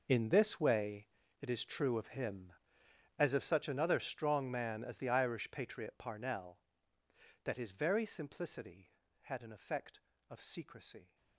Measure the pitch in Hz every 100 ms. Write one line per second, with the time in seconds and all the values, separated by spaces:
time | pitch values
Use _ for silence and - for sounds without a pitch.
0 | - 123 110 180 220 - 151 110 104 104
1 | - _ _ _ 117 120 - - 139 117
2 | - 131 117 101 90 - _ _ _ _
3 | _ - 143 131 - 156 - 135 170 143
4 | - - 151 147 131 123 117 110 117 -
5 | 127 123 127 113 - - 120 - 107 _
6 | 123 107 127 107 90 90 _ _ _ _
7 | _ _ - _ - 127 113 95 151 214
8 | 220 - 143 - 175 - 98 90 92 _
9 | _ _ - 131 117 107 - 147 - -
10 | _ _ _ 127 - - 151 110 - 110
11 | 87 _ _